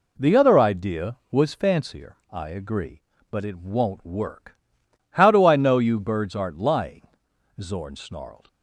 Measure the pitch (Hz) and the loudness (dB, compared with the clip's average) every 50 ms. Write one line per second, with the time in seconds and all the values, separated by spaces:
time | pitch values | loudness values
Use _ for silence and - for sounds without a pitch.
0 | _ _ _ - 127 147 196 262 285 269 214 143 117 104 101 87 90 101 85 78 | _ _ _ -2 0 4 4 6 6 6 6 6 6 4 2 -2 -4 -6 -4 -4
1 | 85 107 123 _ _ _ - 127 151 151 - _ - 196 185 160 - - - 76 | -6 -6 -8 _ _ _ 0 0 0 0 -2 _ 0 0 0 0 -2 -6 -14 -16
2 | 65 - _ _ _ _ - 87 78 78 85 101 98 104 113 101 82 64 - _ | -18 -18 _ _ _ _ -10 -10 -10 -8 -10 -10 -8 -4 -4 -4 -4 -6 -12 _
3 | _ _ _ _ _ _ - 104 98 104 95 87 90 92 101 120 120 101 95 - | _ _ _ _ _ _ -8 -8 -6 -8 -10 -10 -10 -6 -2 -2 -2 -2 -4 -10
4 | _ 85 87 104 107 - - _ _ - _ _ _ _ _ _ _ _ _ _ | _ -10 -6 -6 -6 -6 -8 _ _ -20 _ _ _ _ _ _ _ _ _ _
5 | _ _ _ - 185 214 214 202 185 170 151 139 139 135 127 127 120 117 117 107 | _ _ _ 4 4 6 6 6 6 6 4 4 4 2 2 4 2 2 0 -2
6 | 98 101 110 107 107 95 - 107 95 90 76 80 101 139 160 127 90 67 62 - | -2 -4 -4 -4 -4 -6 -6 -6 -6 -6 -6 -4 -2 -2 -2 -2 -4 -6 -12 -20
7 | _ _ _ _ _ _ _ _ _ _ _ - 101 82 101 90 78 71 71 - | _ _ _ _ _ _ _ _ _ _ _ -14 -10 -8 -8 -8 -8 -10 -12 -16
8 | - - 87 78 65 57 53 _ _ _ _ _ | -16 -14 -14 -14 -14 -14 -16 _ _ _ _ _